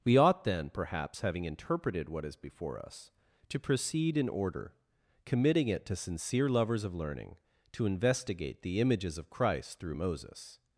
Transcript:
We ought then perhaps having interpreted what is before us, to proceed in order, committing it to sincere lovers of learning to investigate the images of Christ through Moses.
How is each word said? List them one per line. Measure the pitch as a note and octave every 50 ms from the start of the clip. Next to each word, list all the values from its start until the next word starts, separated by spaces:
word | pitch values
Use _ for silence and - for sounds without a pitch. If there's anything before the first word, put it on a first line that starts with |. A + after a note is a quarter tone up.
| _
We | B2 A#2+
ought | C3 D3 F3+ F#3 - -
then | A2 F#2 E2+ D2+ C#2
perhaps | - G2+ E2+ - F#2 D#2+ D2+ - - -
having | - G2 E2 F2 F2
interpreted | D#2+ D2+ - - - E3 E3+ - C3+ F2+ E2+ D2 C#2+
what | D#2+ D#2+ D2+
is | D2+ C#2
before | _ - C#2+ - - E2+ D2 B1 G1+
us, | G1+ - - - - - _ _ _ _ _ _ - _
to | - C#3
proceed | - - C#3 B2+ - - - D#3+ D#3+ D#3+ D#3
in | D3+ C3+ -
order, | - F#2+ G2 F#2 - C2+ - - _ _ _ _ _ _ _ _ _ _ _
committing | - C#3 A#2+ B2+ D3+ D#3+ E3+ C#3+
it | A#2 F#2+ D#2+ -
to | - G2
sincere | - - F#2 F2 E2 - - - B2 C#3 C#3
lovers | B2 A#2 A2+ G#2+ A#2 G#2+ G#2
of | G2 F2
learning | F2 D#2+ D2+ C#2 B1 G#1 G1+ - - _ _ _ _ _ _ -
to | - A#2+
investigate | G2+ F#2+ F2+ G#2+ B2 B2+ - - - F#2+ E2+ E2 C2+ - _
the | - F2+ F2+ G#2
images | B2 C3 A#2+ G2 G2 F2 D2
of | E2 D#2 _
Christ | - - B2+ G#2+ E2 C2+ - - - _
through | G2 E2+ D2
Moses. | C#2+ E2+ F#2 E2 C2+ - - - - - - - _ _ _ _